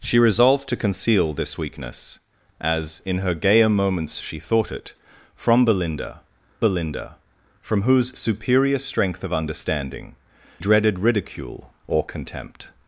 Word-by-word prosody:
She 120 - +2
resolved 120 +5 +5
to 120 - 0
conceal 100 -5 +2
this - - -3
weakness, - - -7 0.4
as 80 0 0
in 95 -1 -2
her 90 -2 -1
gayer 110 +7 +5
moments 95 -6 0
she - - -7
thought 115 -1 0
it, - - -9 0.4
from 120 +1 +3
Belinda 90 -9 -1 0.4
Belinda, 90 -8 -2 0.4
from 105 -3 -1
whose 130 +1 +2
superior 130 +5 +2
strength 95 -9 -1
of 95 - -5
understanding 75 -3 -3 0.4
dreaded 105 -1 +2
ridicule 110 -2 -3
or 80 - 0
contempt. - - -10
100 Hz, 125 wpm, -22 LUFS, 80-115 Hz, 0.4 s, resolved